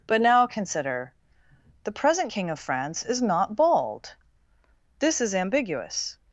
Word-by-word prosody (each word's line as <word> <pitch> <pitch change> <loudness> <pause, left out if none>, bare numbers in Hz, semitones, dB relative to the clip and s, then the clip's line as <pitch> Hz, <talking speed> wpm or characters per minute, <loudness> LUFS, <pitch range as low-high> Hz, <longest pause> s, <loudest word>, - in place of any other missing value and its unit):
But 225 0 +3
now 245 +1 +6
consider" 145 - -5 0.7
the - - -6
present 315 -1 +1
King 200 -5 -4
of 160 - -5
France 140 +4 -4
is 250 +2 -2
not 205 -1 0
bald." 320 +1 +1 0.8
This 310 +1 +2
is 225 -5 -1
ambiguous. 195 +9 -2
220 Hz, 135 wpm, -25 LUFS, 170-250 Hz, 0.8 s, now